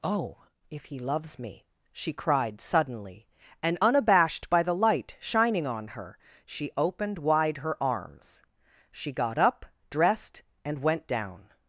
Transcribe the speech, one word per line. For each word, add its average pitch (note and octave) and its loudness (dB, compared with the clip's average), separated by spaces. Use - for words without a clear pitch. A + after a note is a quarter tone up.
'Oh, F3 -4
if D3 -12
he C3+ -10
loves D3 -4
me!' A2 -12
she - -6
cried B2 0
suddenly, A#2+ -2
and E3+ 0
unabashed G#3 4
by E3+ 4
the F3 0
light F#3+ 0
shining A3 0
on A2 -4
her, F#2 -12
she - -8
opened F#3+ -2
wide D#3 2
her D#3 -6
arms... F2+ -4
She - -8
got A#2+ -2
up, G3 2
dressed, F3 0
and C#3+ -6
went D#3 0
down. F#2+ -6